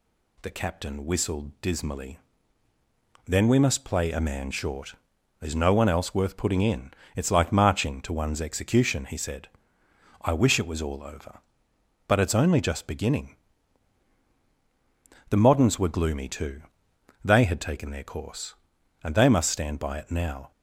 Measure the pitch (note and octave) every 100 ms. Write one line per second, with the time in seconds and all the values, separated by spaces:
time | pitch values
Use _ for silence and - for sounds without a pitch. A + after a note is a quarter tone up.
0 | _ _ _ _ - - F2+ - D2+ C#2+
1 | C#2+ F2 - D2+ D2 - F#2 D#2+ D2 C#2
2 | C2 - _ _ _ _ _ _ _ _
3 | _ _ - F#2 A2 C3+ C#3 - - F#2+
4 | E2+ D#2 D#2 C#2 C2+ - E2 C2+ - -
5 | _ _ _ _ E2 D#2 E2+ G#2 A2+ E2+
6 | - F#2+ F#2+ - G2+ F#2 G#2+ C#2+ C2 -
7 | - - - F2+ E2+ G2+ G2+ F2+ D#2+ C2+
8 | - D#2+ D2+ D2+ D#2 - - A#2 B2 D2+
9 | C2+ D#2+ - C2+ - _ _ _ _ _
10 | _ _ - E2 B2+ - F2 D#2+ D2+ C#2
11 | C#2+ D2 - - _ _ _ _ _ _
12 | - G2 F#2+ G#2+ E3 D#3 F2 E2 - D2+
13 | G#2 C3 C2 _ _ _ _ _ _ _
14 | _ _ _ _ _ _ _ _ _ _
15 | _ - _ G#2 A#2 C#3 A#2+ - F#2 F2
16 | E2 D2 C2+ - D2 C#2+ - _ _ _
17 | _ _ F#2 A2 G#2 D#2+ - D2+ D2 C#2+
18 | - D#2 D2 - - _ _ _ _ _
19 | E2 D#2+ C3+ F#2+ - - D2+ D2 C#2 D2
20 | - F2 E2+ C2+ - _